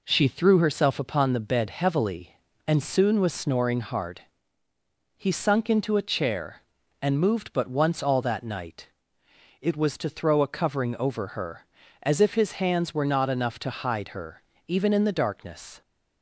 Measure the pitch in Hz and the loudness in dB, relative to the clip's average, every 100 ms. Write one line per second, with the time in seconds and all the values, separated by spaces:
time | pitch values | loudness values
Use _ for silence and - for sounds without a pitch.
0 | - - 135 - 180 185 165 - 143 - | -2 2 2 4 6 6 4 2 0 2
1 | 135 147 135 123 107 123 113 - 180 156 | -4 0 2 0 0 0 0 0 0 2
2 | 107 85 87 _ _ _ - 151 - - | -2 -4 -12 _ _ _ 0 0 2 2
3 | 202 214 180 - 147 127 123 120 104 117 | 4 4 0 0 -2 0 2 0 -2 -4
4 | 87 90 _ _ _ _ _ _ _ _ | -6 -10 _ _ _ _ _ _ _ _
5 | _ _ 196 - - 214 220 220 208 208 | _ _ -4 -2 2 2 2 0 2 -2
6 | 202 - 139 98 80 - _ _ _ _ | -2 -2 -2 -2 -6 -16 _ _ _ _
7 | 143 139 185 226 - - 123 127 160 170 | -2 2 2 0 -2 -4 -2 0 0 0
8 | 139 131 123 110 117 101 85 - - _ | 0 0 0 -4 -6 -8 -8 -16 -20 _
9 | _ _ _ _ - _ 170 147 151 - | _ _ _ _ -20 _ -6 0 -2 -2
10 | 156 - 160 151 143 - 160 135 120 117 | -8 -2 2 2 2 0 -2 0 -2 -2
11 | 135 120 95 - 90 82 _ _ - _ | -2 -2 -6 -6 -8 -8 _ _ -20 _
12 | - 147 208 226 208 - 185 175 170 151 | -2 2 2 2 -2 0 0 0 0 -2
13 | 143 139 131 127 120 - 135 - 127 110 | 0 2 0 0 -2 -4 -8 -6 -4 -4
14 | 98 98 82 - _ _ - 185 208 208 | -4 -10 -10 -14 _ _ -4 0 2 2
15 | 208 170 113 98 92 80 - - _ _ | 2 2 -2 -2 -12 -14 -18 -20 _ _
16 | _ _ | _ _